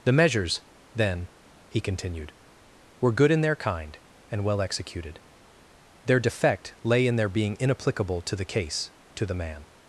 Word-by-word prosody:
"The 125 - +5
measures, 120 - +5 0.3
then," 95 -5 0 0.4
he 115 - -2
continued, 90 -6 -6 0.7
"were 125 -1 +4
good 145 +7 +6
in 160 -1 +5
their 155 0 +3
kind, 80 - -5 0.3
and 100 - -3
well 100 0 +1
executed; 85 -4 -5 0.9
their 130 0 +6
defect 115 -1 +1
lay 120 +2 +4
in 120 -1 +3
their 110 -2 +2
being 105 +1 -1
inapplicable 120 -9 0
to 105 - -3
the 95 -2 -5
case, 85 -10 -2 0.2
to 110 - -2
the 100 - -4
man. 80 -3 -8
105 Hz, 160 wpm, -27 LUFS, 90-125 Hz, 0.9 s, good